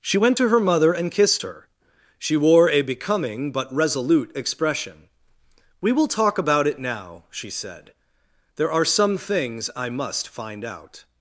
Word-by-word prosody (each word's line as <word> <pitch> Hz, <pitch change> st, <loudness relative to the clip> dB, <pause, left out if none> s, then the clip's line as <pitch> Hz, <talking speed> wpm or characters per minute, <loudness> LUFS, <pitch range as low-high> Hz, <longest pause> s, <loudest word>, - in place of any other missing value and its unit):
She 195 Hz, -, 0 dB
went 235 Hz, +4 st, +4 dB
to 250 Hz, -2 st, +3 dB
her 235 Hz, +1 st, +4 dB
mother 170 Hz, -4 st, +4 dB
and 175 Hz, 0 st, -4 dB
kissed 205 Hz, 0 st, +3 dB
her. -, -, -12 dB, 0.5 s
She 155 Hz, -, 0 dB
wore 165 Hz, +3 st, +6 dB
a 145 Hz, -, +3 dB
becoming 135 Hz, -, -4 dB
but 130 Hz, -1 st, -5 dB
resolute 290 Hz, -, +1 dB
expression. 150 Hz, -, -4 dB, 0.7 s
"We 205 Hz, +5 st, +1 dB
will 305 Hz, +4 st, +2 dB
talk 215 Hz, -4 st, +1 dB
about 150 Hz, -5 st, +2 dB
it 150 Hz, -, -2 dB
now," 95 Hz, -10 st, -8 dB
she -, -, -9 dB
said. -, -, -10 dB, 0.6 s
"There 155 Hz, +2 st, -1 dB
are 160 Hz, 0 st, +1 dB
some 200 Hz, +5 st, +3 dB
things 125 Hz, -, -4 dB
I 125 Hz, 0 st, -5 dB
must 135 Hz, +3 st, -5 dB
find 110 Hz, -3 st, -12 dB
out." -, -, -13 dB
160 Hz, 165 wpm, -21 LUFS, 130-205 Hz, 0.7 s, wore